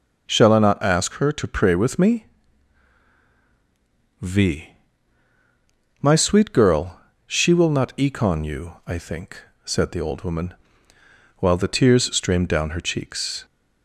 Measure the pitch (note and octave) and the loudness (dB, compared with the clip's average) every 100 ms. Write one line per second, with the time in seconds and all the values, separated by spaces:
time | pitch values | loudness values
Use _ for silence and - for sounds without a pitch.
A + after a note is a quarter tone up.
0 | _ _ - - A2+ A2 G#2+ - G#2 F2 | _ _ -8 4 6 6 2 2 0 -2
1 | - - C#3+ D3 B2+ - G2+ F2 A#2 - | -2 -4 -4 -4 -10 0 2 2 0 2
2 | F#3+ A#3 _ _ _ _ _ _ _ _ | 0 0 _ _ _ _ _ _ _ _
3 | _ _ _ _ _ _ _ _ _ _ | _ _ _ _ _ _ _ _ _ _
4 | _ _ F2+ G2 F#2+ D2+ - _ _ _ | _ _ -4 0 0 -2 -12 _ _ _
5 | _ _ _ _ _ _ _ _ _ _ | _ _ _ _ _ _ _ _ _ _
6 | C#3 D#3+ - G3+ G#3+ - G2+ D#2 F2 - | 2 2 4 2 2 4 4 2 -2 -14
7 | _ _ _ - - F3 E3 C#3+ B2 - | _ _ _ -2 2 2 2 0 -2 -2
8 | C#3 - G#2+ D#2 D2+ C#2 E2+ - - E2+ | -4 0 -2 0 -4 -8 -12 -16 -10 -10
9 | - E2 G2 - - _ - - D#2 F2+ | -8 -12 -12 -20 -20 _ -8 -4 -2 -4
10 | D#2 C2 F2+ E2 F2 - _ _ _ _ | -6 -6 -6 -6 -6 -12 _ _ _ _
11 | _ _ _ _ F#2 F2+ - - C3 B2 | _ _ _ _ 0 0 -2 2 4 4
12 | - - - F2+ F2 D#2 D#2 E2 - - | 2 -4 -2 0 0 -2 -2 -6 -6 -8
13 | - - - - - _ _ _ | -10 -10 -10 -10 -16 _ _ _